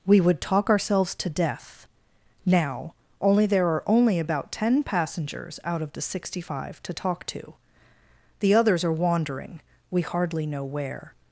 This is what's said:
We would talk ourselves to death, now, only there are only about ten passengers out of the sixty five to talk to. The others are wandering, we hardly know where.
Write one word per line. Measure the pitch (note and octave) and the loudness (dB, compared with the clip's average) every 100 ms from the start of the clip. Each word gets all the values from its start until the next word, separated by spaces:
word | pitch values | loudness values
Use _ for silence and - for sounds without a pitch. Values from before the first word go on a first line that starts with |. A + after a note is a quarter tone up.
We | F#3 G3+ | 6 6
would | F3 E3 | 6 2
talk | - G3 G#3 | 2 0 2
ourselves | G3+ - G3 F3+ | 0 2 0 0
to | - F3+ | -4 -6
death, | D3+ D#3+ A2+ - - - _ _ _ _ _ | -2 -2 -2 -14 -20 -20 _ _ _ _ _
now, | F#3 F3+ D3+ B2 D3 _ _ _ | 2 2 2 -6 -10 _ _ _
only | G3 G3+ | 2 4
there | G#3 F#3+ F3 | 4 2 2
are | D#3+ | 0
only | - A3+ A#3+ F3 | 2 4 4 2
about | D#3 D3+ - | 0 -4 -4
ten | - A3 C4 | -4 0 2
passengers | - F#3 D#3+ - D3 B2 - - | 2 -2 -2 -4 -6 -8 -12 -10
out | E3+ E3+ | -6 -4
of | D#3 | -6
the | - | -8
sixty | - F3 - F3+ | -8 -8 -8 -10
five | E3 C#3+ C#3 D#3+ | -8 -8 -8 -10
to | - | -10
talk | E3+ F#3+ F3 - | -4 -4 -4 -8
to. | - - - _ _ _ _ _ _ _ _ | -12 -14 -20 _ _ _ _ _ _ _ _
The | G3 | 4
others | G#3 A3 F3 | 4 4 2
are | E3+ | 0
wandering, | D#3+ F3 E3+ D3+ C3+ C#3 F3 _ _ _ | 0 0 0 -2 -6 -10 -16 _ _ _
we | F3+ | -2
hardly | E3 F3 F3 E3 D#3 | -2 -2 -2 -2 -4
know | C#3+ | -4
where. | C#3 D3 C3+ B2+ - _ _ | -6 -6 -6 -8 -14 _ _